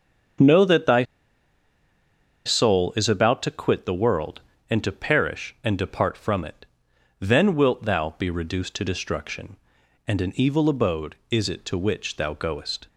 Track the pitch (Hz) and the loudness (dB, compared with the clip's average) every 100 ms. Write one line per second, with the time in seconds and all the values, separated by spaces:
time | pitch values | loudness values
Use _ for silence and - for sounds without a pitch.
0 | _ _ _ - 139 165 196 165 - 123 | _ _ _ 4 6 8 6 4 4 2
1 | 127 _ _ _ _ _ _ _ _ _ | 2 _ _ _ _ _ _ _ _ _
2 | _ _ _ _ - - 117 95 90 - | _ _ _ _ -4 2 4 4 2 0
3 | 107 95 110 135 156 - - 107 - 90 | 0 2 2 2 -4 -4 -2 -2 -2 -2
4 | 117 87 78 - _ _ _ 113 101 - | 0 0 -4 -12 _ _ _ -2 -2 -8
5 | - 151 80 78 - _ 113 98 92 - | 0 0 0 -6 -14 _ -6 -4 -6 -2
6 | 95 - - 98 76 _ - _ _ _ | -4 -2 -4 -4 -6 _ -20 _ _ _
7 | _ _ 95 123 208 156 135 117 110 90 | _ _ 0 2 4 4 2 2 -2 -2
8 | 78 - 92 85 82 92 92 - 92 90 | -2 -4 -4 -4 -4 -6 -6 -6 -6 -6
9 | - 76 - - - - _ _ _ _ | -6 -6 -6 -14 -14 -20 _ _ _ _
10 | - 98 92 - 135 143 151 135 104 80 | -4 -2 -2 0 0 2 0 2 0 -2
11 | 76 - _ 113 101 87 - 92 101 92 | -8 -14 _ -2 -2 -6 -6 -4 -2 -4
12 | - - 76 76 85 73 - - - | -8 -6 -6 -4 -6 -6 -10 -12 -14